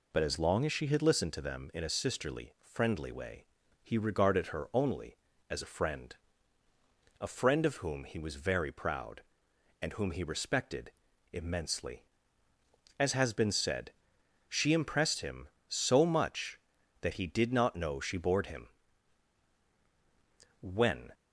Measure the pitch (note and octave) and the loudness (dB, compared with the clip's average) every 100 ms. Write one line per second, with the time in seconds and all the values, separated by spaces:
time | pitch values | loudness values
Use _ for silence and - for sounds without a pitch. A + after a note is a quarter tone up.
0 | _ E2 D2+ D2+ D#2+ G2+ D3+ - D3 D3 | _ 0 0 2 2 4 2 -2 0 4
1 | D#3 D#3 E2 D#2 C#2 C2 C2+ E2 D#2+ - | 4 4 0 -2 -6 -6 -8 -6 -4 -2
2 | - - D#2 A#1+ A#1+ _ - - A#2 G2 | -2 -2 -6 -8 -12 _ -12 0 2 2
3 | C2+ B1+ A#1+ - _ _ _ _ - A#2 | -4 -8 -10 -12 _ _ _ _ -2 -2
4 | G#2+ G2+ G2 F#2+ - D#2 C#2 A#2+ C#3 D2 | 0 4 6 6 0 -6 0 2 2 -2
5 | A1+ - _ _ _ - - - E2 C#2 | -8 -16 _ _ _ -8 -8 -2 -2 -2
6 | B1 - _ _ _ _ _ _ _ _ | -10 -20 _ _ _ _ _ _ _ _
7 | _ _ G2+ - B2+ D3+ D#3 - E2 C#2+ | _ _ -10 2 4 4 2 -2 -6 -6
8 | C#2 - D#2 C#2 F2 F#2 D2 - E2 C#2+ | -8 -8 -8 -4 0 2 0 -2 -4 -2
9 | A1 - _ _ _ _ _ _ - - | -6 -14 _ _ _ _ _ _ -8 -2
10 | G2 E2 D#2+ D#2 - C3+ - C2+ - _ | -2 -2 -4 -4 -2 -2 -2 -10 -10 _
11 | _ _ _ F2 E2 F2 D#2 - C2 B1 | _ _ _ -8 -4 -4 -4 -6 -6 -12
12 | _ _ _ _ _ _ _ _ - - | _ _ _ _ _ _ _ _ -20 -2
13 | C#3 C3 B2+ G#2+ G#2+ - - B1+ C2+ _ | 0 2 2 4 2 2 -2 -4 -8 _
14 | _ _ _ _ _ - D3 D#3+ C#3+ D3 | _ _ _ _ _ 0 2 2 2 0
15 | D#3 - C#2+ B1+ - _ _ - - B2+ | 0 0 -6 -10 -16 _ _ -4 4 6
16 | E3+ D#3+ F2+ - - - _ _ _ _ | 6 4 0 -4 -10 -12 _ _ _ _
17 | F2+ - F2 A2 A#2 B2+ A#2+ F2 E2 C#2 | -4 -2 -2 2 2 4 2 0 -4 -2
18 | - F#2 F2 F#2+ F#2 C2+ A#1 _ _ _ | -4 -2 2 2 0 -10 -14 _ _ _
19 | _ _ _ _ _ _ _ _ _ _ | _ _ _ _ _ _ _ _ _ _
20 | _ _ _ _ - _ G2 F#2+ A#2 B1+ | _ _ _ _ -20 _ -6 2 2 2
21 | A#1+ - _ | -8 -20 _